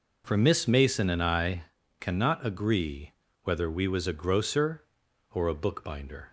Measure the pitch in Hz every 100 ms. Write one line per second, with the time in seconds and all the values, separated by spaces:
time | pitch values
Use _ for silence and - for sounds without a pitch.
0 | _ _ - 107 127 170 - 123 135 -
1 | 95 87 85 85 85 90 - _ _ _
2 | - 90 127 165 117 95 104 104 80 71
3 | 76 _ _ _ - 85 85 82 95 92
4 | 87 76 87 98 104 143 151 160 _ _
5 | _ _ _ 90 85 76 98 - - 73
6 | 69 73 -